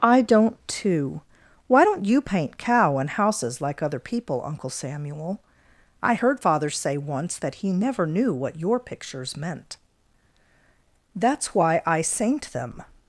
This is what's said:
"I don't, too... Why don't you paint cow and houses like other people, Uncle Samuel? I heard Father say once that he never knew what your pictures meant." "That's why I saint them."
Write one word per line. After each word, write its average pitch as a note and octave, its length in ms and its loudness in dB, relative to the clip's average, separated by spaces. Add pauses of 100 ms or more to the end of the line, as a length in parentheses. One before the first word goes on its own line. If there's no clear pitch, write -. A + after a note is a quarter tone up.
"I A#3+ 200 6
don't, A3 360 4 (100)
too... D3+ 540 -2 (460)
Why C4 180 8
don't F#4+ 220 2
you A#3+ 160 4
paint F#3+ 360 -2
cow G#3 400 2
and C#3 140 -2
houses G3+ 500 -2
like C#3+ 220 -4
other C#3+ 160 -4
people, E3 440 -4
Uncle D3 260 -8
Samuel? D3 720 -8 (640)
I A#3 140 2
heard B3 260 2
Father D3+ 320 2
say D3 280 -4
once D3+ 420 -6
that - 180 -6
he G3 160 -2
never G3+ 320 0
knew F3+ 300 0
what C3 240 -6
your G#3 200 -2
pictures - 580 -12
meant." D#3 420 -10 (1400)
"That's B3 400 0
why E3 320 4
I E3 160 2
saint A#3+ 500 -2
them." A#2+ 300 -8 (260)